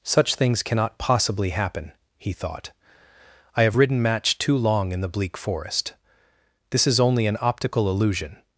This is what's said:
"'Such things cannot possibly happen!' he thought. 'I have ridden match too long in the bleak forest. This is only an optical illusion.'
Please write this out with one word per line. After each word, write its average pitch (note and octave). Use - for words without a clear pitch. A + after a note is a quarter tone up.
"'Such -
things B2
cannot A2+
possibly G#2+
happen!' E2+
he G2
thought. -
'I A#2+
have A2
ridden C3
match A2+
too C#3+
long G#2+
in F2+
the F#2+
bleak F#2+
forest. -
This -
is A#2+
only B2
an G#2
optical A#2+
illusion.' F#2+